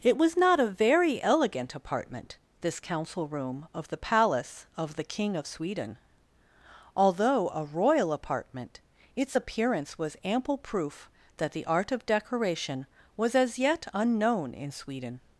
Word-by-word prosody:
It 245 +1 +5
was 325 +2 +4
not 360 -2 +7
a 260 - +6
very 240 - +4
elegant 210 - +2
apartment, - - -8 0.2
this 170 -1 -3
council 160 0 -5
room 140 0 -7
of 160 -1 -8
the 160 - -6
palace 220 +5 +2
of 160 -2 -5
the 155 - -4
king 210 +3 -3
of 150 -3 -4
Sweden. 170 +8 -7 1.0
Although 205 +7 +4
a 155 0 -5
royal 180 - +3
apartment, 130 -3 -6 0.4
its 270 0 -1
appearance 230 - -1
was 155 -2 -5
ample 255 +7 -1
proof 175 - -6 0.3
that 155 -3 -2
the 160 - -6
art 170 +9 +1
of 250 -3 -2
decoration 205 - -1 0.3
was 230 +3 0
as 255 -1 +4
yet 300 +6 +2
unknown 215 - +1
in 140 +1 -9
Sweden. 130 -2 -10
195 Hz, 150 wpm, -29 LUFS, 155-245 Hz, 1.0 s, not